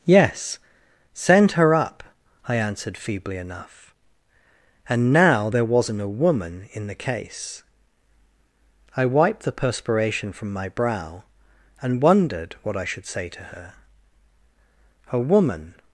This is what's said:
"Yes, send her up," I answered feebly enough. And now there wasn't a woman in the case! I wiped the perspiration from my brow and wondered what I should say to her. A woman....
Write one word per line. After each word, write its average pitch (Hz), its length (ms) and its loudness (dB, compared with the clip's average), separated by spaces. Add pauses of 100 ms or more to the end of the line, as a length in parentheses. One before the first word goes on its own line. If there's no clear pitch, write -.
"Yes, 175 520 4 (560)
send 196 400 4
her 160 220 4
up," - 280 -2 (440)
I 123 80 -2
answered 104 420 -4
feebly 98 400 -8
enough. - 560 -14 (960)
And 120 240 2
now 143 360 4
there 117 180 0
wasn't 113 360 0
a 101 60 -6
woman 104 640 -2
in 107 160 -10
the 98 80 -10
case! - 680 -10 (1300)
I 127 100 0
wiped 156 380 2
the 131 80 -2
perspiration 110 800 -2
from 101 200 -10
my 95 180 -6
brow 95 540 -4 (580)
and 127 200 -2
wondered 147 600 2
what 104 120 -6
I 92 80 -6
should - 220 -10
say 90 240 -8
to - 100 -18
her. 87 340 -18 (1400)
A 123 80 0
woman.... 120 560 0 (180)